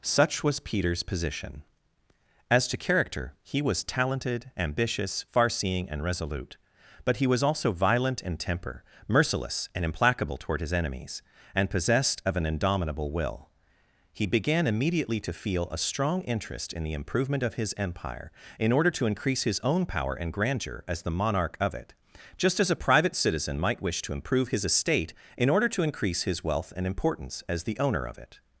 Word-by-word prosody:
Such 145 +2 +4
was 145 -1 +2
Peter's 90 -10 -1
position. 85 -5 -5 0.9
As 125 +1 +6
to - - -2
character, 70 +3 0
he 140 - -2
was 140 - +1
talented, 130 -1 -1
ambitious, 95 +4 -1
far 120 -1 +6
seeing, 95 -5 -1
and 75 0 -5
resolute; 80 -6 -5 0.5
but 125 - +2
he 135 - +2
was 125 +1 +3
also 145 -4 +2
violent 120 +7 +2
in 90 -3 -4
temper, 85 +2 -5 0.2
merciless - - +2
and 90 -1 -1
implacable 80 - +2
toward - - -4
his - - -4
enemies, 75 -8 -3 0.3
and 95 0 +2
possessed 110 +8 +3
of 95 - +1
an 85 -3 0
indomitable 80 -3 -1
will. 80 0 -4 0.6
He 105 - -2
began 150 - +2
immediately 130 -1 +1
to 90 - -6
feel 90 0 -3
a 80 - -6
strong 145 - 0
interest 115 -5 -5
in 85 - -6
the 80 0 -4
improvement 125 - -1
of 120 - 0
his 110 -4 -3
empire, 95 -3 -6 0.3
in 110 +1 +2
order 150 +8 +6
to 145 -7 -1
increase 115 +5 0
his 105 -6 +1
own 155 +10 +2
power 70 - -3
and 85 +2 -5
grandeur 110 +2 -2
as 85 -1 -4
the 85 0 -3
monarch 95 -5 0
of - - 0
it, - - -12 0.4
just 185 +1 +3
as 190 -3 +4
a 170 - -1
private - - +6
citizen 70 -1 +1
might - - 0
wish - - -1
to - - -5
improve 130 - 0
his 105 -3 -1
estate 85 - +3 0.2
in 125 - +3
order 210 - +5
to 185 - 0
increase 105 - 0
his - - -2
wealth - - -2
and 90 +1 -3
importance 90 -8 -3
as 85 0 -3
the 110 - -3
owner 130 - 0
of - - -11
it. - - -19
105 Hz, 180 wpm, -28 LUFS, 85-130 Hz, 0.9 s, As